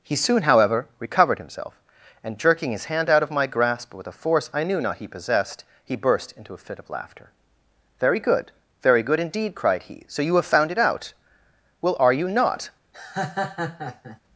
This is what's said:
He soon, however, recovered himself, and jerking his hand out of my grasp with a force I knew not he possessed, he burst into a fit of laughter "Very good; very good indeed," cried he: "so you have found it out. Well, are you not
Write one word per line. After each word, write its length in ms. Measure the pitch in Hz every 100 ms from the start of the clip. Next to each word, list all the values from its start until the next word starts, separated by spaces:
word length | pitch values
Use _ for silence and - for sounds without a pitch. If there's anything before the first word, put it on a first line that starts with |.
He 120 | _
soon, 280 | 147 - 240
however, 440 | 151 120 104 113 - _
recovered 380 | 113 - 160 107
himself, 440 | 76 - - _ _ _ - _
and 140 | 113 107
jerking 340 | 165 165 143
his 140 | 104
hand 240 | - 160 165
out 140 | 151
of 80 | 147
my 160 | 147 135
grasp 460 | 117 120 120 -
with 140 | 95 95
a 40 |
force 380 | - 160 160 -
I 100 | 143
knew 180 | 165 190
not 160 | 113 -
he 100 | 107
possessed, 560 | 95 - 113 98 - - _
he 100 | _
burst 380 | 127 131 110 -
into 200 | - 107
a 60 | 92
fit 200 | - 101
of 100 | -
laughter 420 | 67 - - - _ _ _ _ _ _ _
"Very 200 | 127 202
good; 320 | 226 131 - _ _ _
very 220 | 131 120
good 160 | 113 156
indeed," 340 | 170 208 214
cried 300 | - 107 92
he: 220 | - - -
"so 160 | -
you 120 | 147 175
have 80 | 165
found 240 | 151 156
it 80 | 190
out. 340 | 196 76 - _ _ _ _ _ _ _
Well, 140 | 175 170
are 140 | 127
you 140 | 131 180
not 440 | 214 254 - - _ _ - - 190 165 - 196 - 170 - 143 - 120 110 _